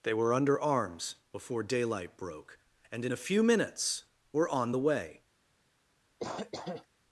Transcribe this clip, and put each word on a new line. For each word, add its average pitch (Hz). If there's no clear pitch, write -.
They 113
were 113
under 139
arms 113
before 113
daylight 110
broke, 78
and 120
in 123
a 123
few 202
minutes -
were 160
on 123
the 127
way. 131